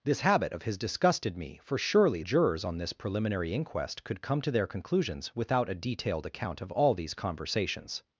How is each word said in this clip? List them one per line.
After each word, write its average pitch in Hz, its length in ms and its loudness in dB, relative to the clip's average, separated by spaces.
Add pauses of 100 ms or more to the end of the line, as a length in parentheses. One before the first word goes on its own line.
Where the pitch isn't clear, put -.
This 143 180 2
habit 160 300 4
of 87 120 -8
his 101 160 -2
disgusted 113 580 2
me, 76 240 -8
for - 160 -2
surely 135 460 4
jurors 92 420 2
on 87 140 -2
this 85 160 -4
preliminary 98 640 0
inquest 107 500 -4
could - 160 -6
come 143 220 -2
to 147 100 -2
their 107 140 4
conclusions 98 680 -2
without 120 360 0
a 98 40 -2
detailed 90 520 -2
account - 340 -6
of 95 120 -8
all 120 260 4
these 82 180 -6
conversations. 82 880 -4 (180)